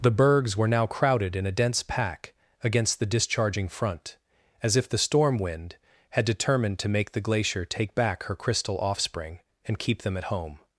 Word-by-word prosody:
The 125 -1 +6
bergs 135 -3 +4
were 110 0 +3
now 115 0 +3
crowded 120 -8 +1
in 95 0 -3
a 95 - -1
dense 120 +4 +1
pack - - -4 0.3
against 115 -2 +2
the 120 - 0
discharging 105 -3 0
front, - - -6 0.5
as 115 -2 +3
if 130 - +2
the 115 - -1
storm 150 +2 +4
wind 85 -4 -6 0.4
had 125 - +1
determined 115 -3 +1
to 105 - -2
make 105 0 0
the 110 - -4
glacier 105 -3 0
take 105 +3 -4
back 115 -7 0
her - - -5
crystal - - -1
offspring 85 -4 -3 0.3
and 110 - -3
keep 115 -1 -2
them 100 -3 -3
at 90 - -6
home. 80 -6 -6
110 Hz, 190 wpm, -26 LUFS, 95-120 Hz, 0.5 s, The